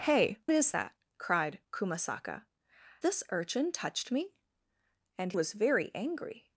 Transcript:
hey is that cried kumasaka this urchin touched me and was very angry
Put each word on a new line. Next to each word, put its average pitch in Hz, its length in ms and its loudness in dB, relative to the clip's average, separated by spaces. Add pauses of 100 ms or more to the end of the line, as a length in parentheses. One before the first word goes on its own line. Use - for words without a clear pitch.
hey 254 320 4 (140)
is 311 220 4
that - 240 -4 (240)
cried 156 400 0 (120)
kumasaka 165 760 -6 (520)
this 370 320 0
urchin 240 400 0
touched - 400 -4
me 320 280 -2 (800)
and 185 160 -4
was 170 220 0
very 214 380 2
angry - 540 -8 (100)